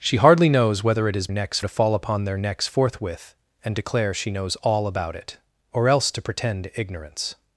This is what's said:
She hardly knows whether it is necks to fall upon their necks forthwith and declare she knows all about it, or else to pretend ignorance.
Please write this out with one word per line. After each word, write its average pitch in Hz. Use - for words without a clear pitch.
She -
hardly 165
knows 113
whether 110
it 101
is 95
necks 101
to 98
fall 110
upon 101
their 98
necks 98
forthwith 113
and 110
declare 107
she -
knows 95
all 107
about 87
it, -
or 120
else 139
to -
pretend 107
ignorance. 90